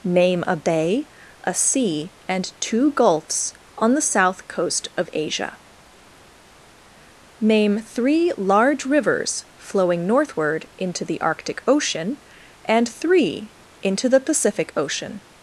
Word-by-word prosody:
Name 180 -1 +3
a 185 - +1
bay, 170 - -1 0.3
a - - -2
sea, 185 - +1
and 185 0 -3
two 255 +7 +1
gulfs 190 - +2 0.2
on 225 +3 +3
the 300 - +1
south 190 -10 +2
coast - - -2
of - - -2
Asia. - - -4 1.8
Name 215 -1 +3
three 275 +10 +1
large 220 +9 +3
rivers 445 - 0
flowing 175 -3 -1
northward 165 - 0
into 185 -2 -5
the 165 - -6
Arctic 160 -1 -3
Ocean, 260 - +1 0.5
and 230 +2 +3
three 275 -5 0 0.3
into 195 +6 0
the 265 +1 +6
Pacific 230 - 0
Ocean. - - -4
215 Hz, 115 wpm, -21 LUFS, 180-265 Hz, 1.8 s, the